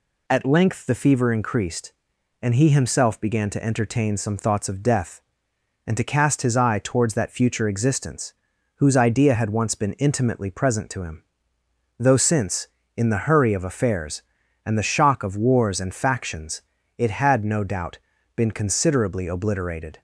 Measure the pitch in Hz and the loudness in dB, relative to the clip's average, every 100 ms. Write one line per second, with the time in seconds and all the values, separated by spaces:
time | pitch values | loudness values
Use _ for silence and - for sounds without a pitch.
0 | _ _ _ 131 131 160 185 - - 120 | _ _ _ 0 4 4 4 0 -4 2
1 | 143 131 123 113 101 123 90 - - _ | 4 4 4 0 -2 -2 -2 -6 -14 _
2 | _ _ _ _ 120 120 156 143 123 - | _ _ _ _ 0 4 4 4 2 2
3 | 123 - 107 110 104 - 113 113 104 120 | 2 0 -2 -2 -2 -4 -4 -4 -4 -2
4 | 107 101 - 101 110 104 - 95 110 113 | -2 -2 -4 -4 -2 -2 -2 -2 0 0
5 | 82 - _ _ _ _ _ _ - 113 | -2 -14 _ _ _ _ _ _ -4 -4
6 | 117 143 147 - 127 120 123 104 - 123 | -2 0 0 0 0 2 2 0 -2 0
7 | 117 113 - - 123 - 107 98 127 135 | 0 0 -4 0 0 2 -2 0 -2 -2
8 | 82 64 - _ _ _ _ _ 143 131 | -8 -12 -16 _ _ _ _ _ 2 4
9 | 120 117 143 113 110 107 110 - 101 - | 4 4 4 2 0 -2 -2 -2 -4 0
10 | 143 - 123 - 98 - 135 107 - 98 | -2 0 -2 -2 -8 -2 -2 -2 -6 -10
11 | 85 80 _ _ _ _ _ _ _ _ | -10 -14 _ _ _ _ _ _ _ _
12 | 123 131 - 165 95 - - _ _ - | 4 4 4 0 0 -6 -10 _ _ -2
13 | 117 101 143 156 120 98 90 - 127 95 | 0 0 2 2 4 0 -4 -2 -2 -2
14 | 76 - _ _ _ _ - 110 - - | -6 -12 _ _ _ _ -4 -2 -2 2
15 | 147 131 101 101 117 127 107 95 92 - | 2 2 -4 -2 2 2 2 -2 -6 -4
16 | 135 123 - 82 78 - _ _ _ - | -2 -2 -6 -12 -12 -14 _ _ _ -4
17 | 120 101 143 127 104 107 98 98 85 - | -4 0 2 2 0 -2 -2 -4 -6 -10
18 | _ _ _ - 113 - 104 - 165 139 | _ _ _ -2 -2 -2 -4 0 0 2
19 | 101 92 90 90 104 95 87 82 80 - | 0 -2 -6 -4 -2 -2 -4 -8 -12 -14